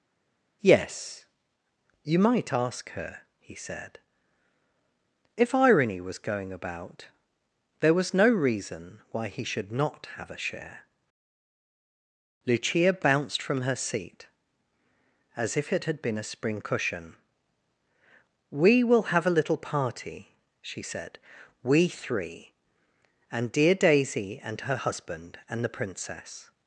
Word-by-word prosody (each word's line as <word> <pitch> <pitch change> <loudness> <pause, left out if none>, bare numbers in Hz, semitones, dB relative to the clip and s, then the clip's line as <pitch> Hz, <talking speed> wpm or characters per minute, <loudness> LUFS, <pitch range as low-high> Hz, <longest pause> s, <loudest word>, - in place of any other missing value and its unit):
"Yes, - - +3 0.8
you 165 +3 +1
might 220 - +3
ask 125 -2 -3
her," - - -10 0.2
he - - -20
said. - - -11 1.4
If 240 +3 +2
irony 145 - +5
was 90 0 -9
going 100 -3 -6
about, 90 -1 -11 0.7
there 155 +1 +6
was 185 +1 0
no 200 +4 +6
reason 105 - -1
why 115 -1 -5
he 95 - -9
should 105 +1 -5
not 145 +5 -3
have - - -13
a - - -12
share. - - -8 1.6
Lucia 170 +10 +3
bounced 145 -7 +1
from 135 -3 -3
her 130 0 -1
seat, - - -6 1.1
as - - -3
if 150 +4 -2
it 175 -3 -1
had 160 -3 -4
been 115 -3 -3
a 105 - -7
spring 110 -1 -6
cushion. 85 -3 -4 1.3
"We 200 +12 +6
will 235 -3 +5
have 170 0 +1
a 180 -2 +3
little 155 0 +2
party," 140 -6 -6 0.2
she - - -10
said. - - -9 0.4
"We 150 +8 +5
three, - - -7 0.8
and 120 0 -3
dear 150 - +5
Daisy 135 - +2
and 110 0 -9
her - - -2
husband 85 +2 -7
and 115 +1 -5
the 115 - -4
Princess. 95 -3 -9
135 Hz, 125 wpm, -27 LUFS, 110-175 Hz, 1.6 s, there